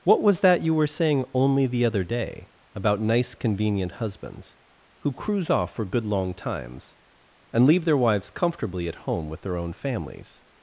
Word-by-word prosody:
"What 210 +4 +5
was 205 -5 +5
that 180 -2 +5
you 160 0 +2
were 155 -1 +3
saying 150 -3 +1
only 135 +1 +3
the 120 -1 +1
other 110 -5 +1
day 115 +5 -5 0.2
about 105 0 0
nice 115 +3 +1
convenient 100 -4 -1
husbands, 110 -5 -8 0.4
who 145 - -1
cruise 195 - -3
off - - +1
for 115 - -3
'good 110 +4 -2
long 95 -3 -1
times,' 65 -8 -8 0.6
and 120 +3 +5
leave 165 +4 +5
their 160 -3 +3
wives 110 -6 +1
comfortably 105 - -2
at 85 - -8
home 80 -2 -3
with 80 - -10
their 90 -2 -4
own 85 0 -5
families? 130 +3 -7
115 Hz, 180 wpm, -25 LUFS, 95-145 Hz, 0.6 s, What